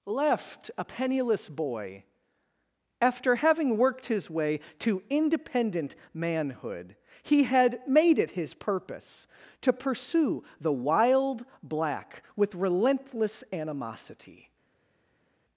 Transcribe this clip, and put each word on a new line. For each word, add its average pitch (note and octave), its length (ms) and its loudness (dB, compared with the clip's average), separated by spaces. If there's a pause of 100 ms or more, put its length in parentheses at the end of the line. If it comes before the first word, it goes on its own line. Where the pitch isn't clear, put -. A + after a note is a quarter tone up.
Left B3+ 720 -2
a F#3 80 -6
penniless B3+ 680 -2
boy A2+ 560 -6 (960)
after B3 360 2
having D4+ 420 2
worked B3 300 2
his G#3 240 -2
way D3+ 300 0 (180)
to F#3+ 320 0
independent B3 840 0 (160)
manhood C3+ 840 -4 (280)
he C#4+ 200 4
had B3 420 4
made D4+ 320 6
it E3+ 140 0
his D#3+ 220 -6
purpose - 720 -6 (340)
to C4 120 2
pursue C4 720 -2 (180)
the D3 120 0
wild A#3 720 2 (180)
black D3+ 600 -6 (140)
with G3+ 180 0
relentless G#3+ 880 0 (100)
animosity. A#2 1000 -10 (1080)